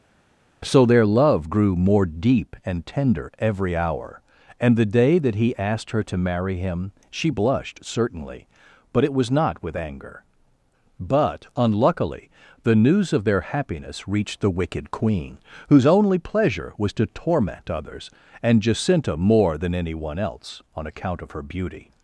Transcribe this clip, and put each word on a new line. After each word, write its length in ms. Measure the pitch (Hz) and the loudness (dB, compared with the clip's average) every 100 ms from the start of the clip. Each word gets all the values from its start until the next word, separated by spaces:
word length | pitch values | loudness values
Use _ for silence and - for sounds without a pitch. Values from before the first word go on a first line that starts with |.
| _ _ _ _ _ _ | _ _ _ _ _ _
So 220 | - 143 120 | 2 4 6
their 200 | 120 104 | 6 6
love 440 | 107 151 101 80 | 4 4 2 0
grew 260 | 104 104 90 | 2 2 4
more 300 | 92 104 90 | 4 4 2
deep 500 | 80 110 127 76 - | 0 2 2 0 -10
and 220 | - 87 - | -8 -8 -6
tender 460 | - 139 87 64 _ | -2 0 0 -4 _
every 380 | 110 98 95 82 | -4 -2 -2 0
hour, 460 | 85 69 60 - _ _ _ - | -2 -4 -8 -18 _ _ _ -2
and 160 | 120 117 | 2 4
the 80 | 110 | 2
day 320 | 113 127 175 | 4 4 4
that 180 | 135 101 | 0 0
he 200 | 113 - | -2 0
asked 320 | 101 113 - | -4 -4 -4
her 120 | 107 | -6
to 140 | 101 92 | -4 -2
marry 380 | 90 87 95 92 | -2 -2 -4 -4
him 380 | 92 87 95 _ _ | -4 -6 -8 _ _
she 200 | - 160 | -4 -4
blushed 520 | 110 110 127 - - | 0 -2 -2 -6 -16
certainly, 640 | - - 120 82 69 64 _ _ _ _ _ | -8 -4 -4 -4 -12 -14 _ _ _ _ _
but 120 | 120 | 0
it 100 | 147 | 0
was 160 | 135 117 | 0 0
not 320 | 135 151 82 | 0 0 -4
with 120 | 87 | -8
anger. 480 | 82 78 69 - - _ _ _ _ _ _ _ _ | -6 -8 -10 -16 -20 _ _ _ _ _ _ _ _
But, 460 | 87 135 123 73 - - | 0 2 2 -4 -10 0
unluckily, 760 | 117 104 143 - 87 67 - _ - _ | 2 4 2 2 -6 -6 -18 _ -20 _
the 140 | 117 110 | 2 6
news 380 | 117 196 180 | 6 4 2
of 100 | 143 | 0
their 160 | 104 98 | 0 0
happiness 680 | - 143 139 78 71 - - | -2 -6 -6 -10 -10 -14 -4
reached 360 | 104 101 - | -2 -2 -2
the 80 | 104 | -2
wicked 400 | 90 87 - 73 | 0 -4 -6 -8
queen, 480 | - 110 101 65 64 _ - - | -4 0 0 -4 -14 _ -20 2
whose 160 | 147 127 | 4 4
only 320 | 190 208 185 | 4 2 0
pleasure 560 | - 208 202 82 64 - | -2 -2 -2 -2 -12 -6
was 160 | 104 | -4
to 120 | - 107 | -2 -4
torment 640 | - - 165 90 - - | -4 -2 0 -2 -6 -8
others, 400 | 80 76 76 - _ _ - | -8 -8 -16 -18 _ _ -4
and 200 | 117 117 | 2 2
Jacinta 540 | 110 107 - 180 - 78 | 2 0 2 0 0 -2
more 400 | 95 110 95 78 | 4 4 4 0
than 180 | 87 | -4
anyone 440 | 90 82 80 78 80 | -2 -4 -6 -8 -6
else, 440 | 104 - - - _ | -6 -8 -18 -20 _
on 120 | - 78 | -12 -12
account 360 | - 98 85 | -8 -8 -8
of 80 | 82 | -10
her 120 | - | -12
beauty. 480 | 71 90 90 78 - _ | -10 -6 -6 -8 -20 _